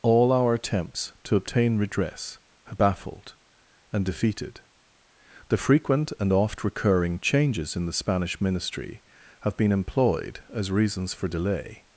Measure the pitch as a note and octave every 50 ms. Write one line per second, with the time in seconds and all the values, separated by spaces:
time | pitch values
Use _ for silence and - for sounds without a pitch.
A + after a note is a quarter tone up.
0 | - A#2 A2+ A#2 B2 B2 B2+ B2+ B2+ A#2+ A#2 A#2 - - - F#2+ E2 - - -
1 | - - - _ _ - A2 G2 - - - B2 A#2+ A#2 A2+ G#2+ G#2 G2 - -
2 | F2+ D#2+ - - - - - - _ _ _ _ _ - A2+ - G#2 G2+ F#2 -
3 | - - - - - - - _ _ _ _ _ _ _ _ _ _ _ - G#2
4 | F#2 F#2 F2+ - - A2+ G#2 - - G2 - - _ _ _ _ _ _ _ _
5 | _ _ _ _ _ _ - - - _ A2+ G#2 - - C3+ D#3 - - C3+ C#3+
6 | D3+ - - - G2+ G2 F#2+ F#2+ G#2 G#2+ - - - G#2 - - - G#2+ F#2+ F2+
7 | F2 F2 F2 F2 - - - C#3 D3+ C#3+ A2 F2 D#2 D#2 - F2+ F2 E2+ - -
8 | - - F#2+ F2+ F2+ F2 - - G2 F#2+ F#2 F2 - - - - - - - -
9 | _ _ _ - - - - _ - G#2+ - - A2 G#2 G2+ G2 F#2 - - C3+
10 | C3 A2+ E2 - G1+ - - - - - C#4 A#2 G2 F#2+ F#2+ G#2 A2 G#2 - F#2+
11 | F#2 F2+ - - - F2 F2 E2 F2 G2+ G2 D2+ B1 A#1 A2 - _ _ _